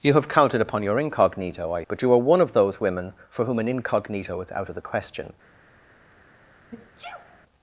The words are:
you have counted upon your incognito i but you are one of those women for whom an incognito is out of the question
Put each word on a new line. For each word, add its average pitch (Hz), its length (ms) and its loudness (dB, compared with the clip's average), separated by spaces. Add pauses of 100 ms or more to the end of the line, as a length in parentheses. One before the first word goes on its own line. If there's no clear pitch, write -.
you 143 120 4
have 147 120 4
counted 131 340 4
upon 107 200 -2
your 104 180 0
incognito 92 720 -2
i 85 160 -4
but 104 140 -6
you 127 100 4
are 123 180 4
one 180 100 6
of 156 120 2
those 98 280 2
women 90 340 -2 (140)
for - 160 -4
whom 120 140 -2
an 113 80 -2
incognito 104 720 -4
is 92 120 -10
out 95 160 -6
of 85 80 -12
the - 40 -10
question - 520 -8 (2250)